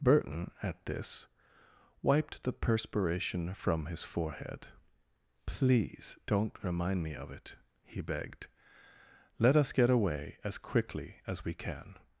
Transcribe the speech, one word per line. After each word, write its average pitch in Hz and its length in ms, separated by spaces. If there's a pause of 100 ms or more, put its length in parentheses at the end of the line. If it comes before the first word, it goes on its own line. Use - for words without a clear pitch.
Burton, 104 500 (120)
at 95 220
this, - 420 (720)
wiped 147 420
the 123 100
perspiration 92 1000
from 82 320
his 80 180
forehead. - 680 (760)
"Please - 800
don't 107 380
remind 87 400
me 80 100
of 65 160
it," - 260 (280)
he - 180
begged. 82 460 (880)
"Let 123 180
us 147 160
get 120 180
away 85 540
as 101 140
quickly - 680
as - 180
we 85 80
can." 85 420 (240)